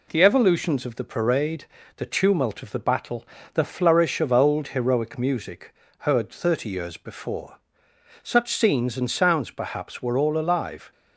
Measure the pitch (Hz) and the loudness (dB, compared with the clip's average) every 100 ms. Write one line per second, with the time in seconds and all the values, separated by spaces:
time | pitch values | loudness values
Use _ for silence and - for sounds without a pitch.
0 | _ 156 190 254 214 175 - 139 127 113 | _ 4 6 6 4 4 0 -2 -4 -8
1 | - 123 110 131 151 160 - - - _ | -6 0 2 2 -2 -6 -14 -20 -20 _
2 | 127 - 196 185 120 - - 123 - 127 | -6 0 2 2 -2 -4 -8 -4 -2 -2
3 | - 117 - - - - 147 - 175 165 | -4 -10 -10 -20 -6 -2 -2 2 4 4
4 | 165 - 143 123 147 151 139 135 123 123 | 2 -2 2 4 4 2 -4 -2 0 0
5 | 110 - 127 127 - 87 - _ _ _ | -2 -4 -2 -2 -6 -16 -18 _ _ _
6 | - 131 104 - 175 165 113 92 87 - | 0 0 0 -4 -2 -2 -4 -6 -6 -10
7 | - - - 95 73 - _ _ _ _ | -16 -12 -8 -8 -8 -20 _ _ _ _
8 | _ - - 240 240 - 214 135 123 127 | _ -20 0 0 0 0 2 2 0 -2
9 | 123 - 180 160 151 - 98 101 - - | -4 0 2 2 -2 -8 -8 -8 -10 -8
10 | 123 123 151 156 160 175 90 78 - _ | -2 0 0 -2 -2 -2 -4 -10 -18 _
11 | _ | _